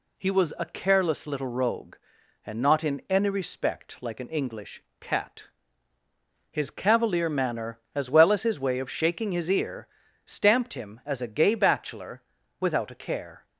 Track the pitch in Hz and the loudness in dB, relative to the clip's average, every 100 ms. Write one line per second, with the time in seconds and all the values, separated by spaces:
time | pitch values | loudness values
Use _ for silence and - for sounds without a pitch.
0 | _ _ 190 190 165 - 165 - 190 196 | _ _ 0 2 2 -2 -6 -4 2 2
1 | 180 139 - 139 131 120 127 98 85 - | 4 -2 -2 -4 -4 0 0 -2 -10 -20
2 | _ _ _ _ - 110 139 151 160 139 | _ _ _ _ -8 0 2 2 2 -4
3 | _ 190 202 196 - - 131 87 - - | _ 0 0 -2 -4 -2 -2 -4 -14 -10
4 | 120 110 120 156 131 110 101 - _ _ | -8 -8 -6 -4 -4 -6 -12 -16 _ _
5 | - 135 - - - _ _ _ _ _ | -4 -4 -4 -18 -20 _ _ _ _ _
6 | _ _ _ _ _ - 143 - 196 226 | _ _ _ _ _ -4 -4 0 2 2
7 | 226 175 170 143 131 117 113 113 _ 143 | 2 0 0 0 -2 -2 -8 -10 _ -6
8 | 127 147 175 208 233 165 131 127 131 - | 4 6 8 6 0 0 -2 -2 -4 0
9 | 165 170 220 175 165 190 98 95 - _ | 0 0 -2 -2 0 0 0 -8 -14 _
10 | _ _ - - 202 240 240 135 101 113 | _ _ -4 2 4 4 -2 -8 -10 -12
11 | 143 139 120 110 175 220 185 139 - 110 | -4 -4 -2 2 2 4 2 2 -4 -10
12 | 95 127 _ _ _ _ 180 147 107 127 | -12 -14 _ _ _ _ -2 0 -4 -10
13 | - 131 85 85 _ | -6 -6 -6 -18 _